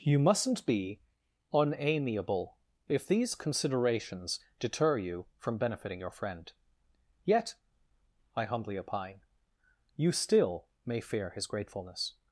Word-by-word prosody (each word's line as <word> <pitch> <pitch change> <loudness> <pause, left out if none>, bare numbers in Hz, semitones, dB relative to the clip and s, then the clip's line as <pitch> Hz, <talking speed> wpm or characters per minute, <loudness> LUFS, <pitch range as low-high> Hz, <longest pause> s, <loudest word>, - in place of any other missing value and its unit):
You 145 -2 +6
mustn't 205 - +5
be 100 -1 0 0.5
unamiable 145 - +1 0.3
if 140 -2 +1
these 230 +6 +3
considerations 120 - 0 0.2
deter 155 -1 +3
you 90 -3 -5
from 115 -2 -3
benefiting 110 -6 -3
your 90 -1 -7
friend; 90 -6 -8 0.7
yet, - - +3 0.8
I 115 - +1
humbly 110 -4 -4
opine, 95 0 -6 0.7
you 165 +3 +4
still 170 - +4 0.2
may 120 -1 -2
fear 105 -5 -4
his 100 +2 -4
gratefulness. 100 -3 -5
115 Hz, 110 wpm, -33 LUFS, 95-150 Hz, 0.8 s, You